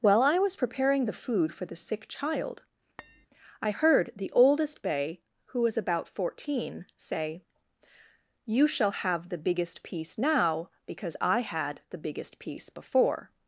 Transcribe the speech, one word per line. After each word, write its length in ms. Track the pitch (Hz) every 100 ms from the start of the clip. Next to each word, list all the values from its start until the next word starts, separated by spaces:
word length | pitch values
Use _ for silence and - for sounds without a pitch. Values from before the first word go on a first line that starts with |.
While 220 | 208 208
I 160 | 269 359
was 160 | 392
preparing 500 | - 233 - 269 277
the 80 | 240
food 400 | 247 - 220 160
for 140 | - 170
the 80 |
sick 320 | 165 - 214 -
child, 560 | - 294 269 - - _ _ _ - - - _ _ - -
I 100 | 214
heard 420 | 208 320 269 -
the 160 | - 196
oldest 500 | - 262 285 302 -
bay 380 | 185 143 147 185 _ _ _
(who 120 | 247
was 180 | 233 214
about 300 | 180 175 -
fourteen), 760 | - 180 - - 277 151 160 -
say: 480 | - - - 156 165 _ _ _ _ _ - - _ _ _
"You 200 | - 226
shall 260 | 294 - 208
have 360 | 202 190 170 175
the 180 | 170
biggest 380 | 175 175 170 -
piece 340 | - 165 160 -
now, 520 | 277 294 175 160 170 _
because 320 | - 165 190 -
I 220 | 180 208
had 400 | 214 165 143 147 _
the 80 | 160
biggest 420 | 151 147 123 -
piece 300 | - 143 -
before." 640 | - - 262 190 - - _